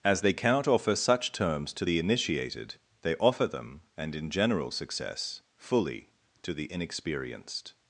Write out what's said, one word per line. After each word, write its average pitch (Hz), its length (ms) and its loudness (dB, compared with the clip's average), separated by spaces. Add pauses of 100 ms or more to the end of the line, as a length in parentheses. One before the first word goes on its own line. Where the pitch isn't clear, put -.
As 98 200 4
they 101 100 4
cannot 127 340 2
offer 110 300 4
such - 380 2
terms 76 400 0
to - 100 -4
the 90 160 2
initiated, 80 760 -2 (260)
they - 140 0
offer 123 320 4
them 65 340 -10 (160)
and 76 160 -4
in 78 160 -6
general 92 400 2
success, - 720 -8 (140)
fully, 80 540 0 (320)
to 85 120 -6
the 73 160 -6
inexperienced. 71 1040 -8 (140)